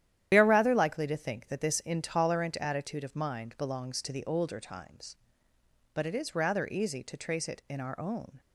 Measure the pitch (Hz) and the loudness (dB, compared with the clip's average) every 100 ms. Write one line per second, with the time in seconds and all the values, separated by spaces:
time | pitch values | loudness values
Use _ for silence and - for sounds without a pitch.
0 | _ _ _ 202 214 214 233 240 156 - | _ _ _ 8 10 8 6 4 4 0
1 | 143 151 - 117 - 139 156 151 - 170 | -4 -2 -4 -8 -6 -2 0 -2 -2 -4
2 | - 170 165 170 170 - 147 143 - 151 | 0 2 2 2 -2 -4 -2 -4 -4 -8
3 | 135 147 151 120 113 - 139 131 127 - | -6 -4 -4 -4 -8 -6 -4 -4 -6 -6
4 | - 135 - 165 170 101 - 92 - 73 | -6 -6 -2 0 0 -4 -10 -12 -12 -16
5 | - - _ _ _ _ _ _ _ - | -18 -18 _ _ _ _ _ _ _ -4
6 | 156 220 311 170 160 202 147 185 208 135 | -2 -4 -4 -2 0 0 -2 -2 -2 -4
7 | - - - 165 - - _ 139 131 - | -10 -10 -4 -4 -4 -8 _ -6 -6 -6
8 | 165 220 - 135 _ | -6 -6 -10 -16 _